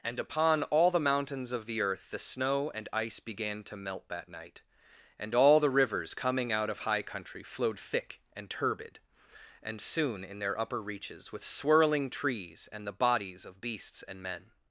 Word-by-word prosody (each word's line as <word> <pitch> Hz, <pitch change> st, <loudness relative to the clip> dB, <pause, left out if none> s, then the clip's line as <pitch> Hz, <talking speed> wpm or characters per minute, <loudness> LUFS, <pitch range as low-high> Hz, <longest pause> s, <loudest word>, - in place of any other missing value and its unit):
And 115 Hz, +1 st, -3 dB
upon 155 Hz, -1 st, +3 dB
all 170 Hz, +4 st, +5 dB
the 175 Hz, -, +4 dB
mountains 140 Hz, -3 st, 0 dB
of 120 Hz, -3 st, -3 dB
the 110 Hz, 0 st, -2 dB
earth 95 Hz, -2 st, -1 dB
the -, -, -5 dB
snow 140 Hz, +3 st, -1 dB
and 110 Hz, 0 st, -7 dB
ice 110 Hz, 0 st, -2 dB
began 105 Hz, -1 st, -5 dB
to 105 Hz, -, -9 dB
melt 95 Hz, -1 st, -7 dB
that -, -, -7 dB
night, -, -, -14 dB, 0.6 s
and 105 Hz, +3 st, -4 dB
all 140 Hz, +5 st, +10 dB
the 150 Hz, -1 st, +4 dB
rivers 135 Hz, -1 st, +2 dB
coming 130 Hz, -2 st, 0 dB
out 110 Hz, 0 st, +2 dB
of 105 Hz, -, -4 dB
high -, -, +1 dB
country -, -, -10 dB
flowed -, -, -2 dB
thick -, -, -4 dB
and -, -, -11 dB
turbid, -, -, -2 dB, 0.6 s
and 110 Hz, 0 st, -6 dB
soon 125 Hz, -, -1 dB
in 100 Hz, +2 st, -11 dB
their 100 Hz, +1 st, -1 dB
upper 115 Hz, -, -2 dB
reaches 100 Hz, -1 st, -9 dB
with -, -, -9 dB
swirling 150 Hz, -2 st, +4 dB
trees 105 Hz, -, -3 dB
and 105 Hz, -1 st, -10 dB
the 100 Hz, -, -4 dB
bodies 100 Hz, -5 st, +1 dB
of 95 Hz, +1 st, -16 dB
beasts 115 Hz, -4 st, -6 dB
and 95 Hz, -1 st, -12 dB
men. 90 Hz, -2 st, -7 dB
115 Hz, 190 wpm, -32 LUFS, 105-140 Hz, 0.6 s, all